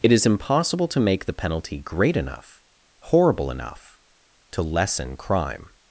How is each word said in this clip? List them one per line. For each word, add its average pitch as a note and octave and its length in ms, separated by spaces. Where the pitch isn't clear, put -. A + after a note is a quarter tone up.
It A#2 80
is A#2 140
impossible D#3 600
to - 120
make G2 260
the - 80
penalty D#2+ 440
great F#2+ 400
enough, - 460
horrible C#3 400
enough - 480
to - 140
lessen D#2+ 520
crime. D#2 560